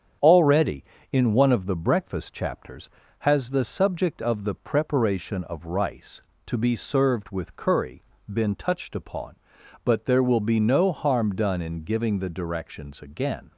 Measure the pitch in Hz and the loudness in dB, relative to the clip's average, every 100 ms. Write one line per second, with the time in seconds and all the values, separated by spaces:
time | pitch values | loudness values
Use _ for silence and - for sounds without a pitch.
0 | _ _ 151 180 147 147 139 71 _ - | _ _ 6 6 6 4 2 -2 _ -20
1 | _ 131 123 107 139 117 92 87 87 175 | _ 2 4 4 4 4 0 -2 0 0
2 | - 85 - - 80 64 - 65 - _ | -2 -8 -8 -6 -6 -6 -16 -18 -20 _
3 | _ _ 151 147 120 135 123 - 196 175 | _ _ 2 2 2 -2 -2 0 0 2
4 | 180 - 113 107 101 92 - 143 156 139 | -4 -2 -2 -2 -2 -6 -2 -2 0 0
5 | 113 95 - 95 85 82 82 92 92 62 | 2 0 -4 -6 -6 -8 -4 -2 -2 -6
6 | - - _ _ - 120 123 117 - 135 | -20 -20 _ _ -6 -2 0 -2 -2 0
7 | 135 120 - 95 85 - - 160 71 62 | 2 0 -4 -6 -6 -4 0 0 -2 -10
8 | _ _ - 101 107 101 - - - 95 | _ _ -6 -2 -2 -2 -4 -4 -6 -10
9 | - 78 57 - _ _ - - - 113 | -8 -10 -10 -16 _ _ -20 -6 -2 0
10 | - 127 127 120 104 113 107 139 190 156 | 2 2 4 2 2 2 4 2 0 0
11 | 147 127 107 95 104 90 82 82 80 110 | 0 0 0 0 0 0 -2 -6 -4 -2
12 | 113 101 92 85 85 85 - - 73 69 | 0 -2 -2 -4 -4 -4 -6 -12 -12 -14
13 | 71 76 139 78 - | -14 -6 -4 -4 -10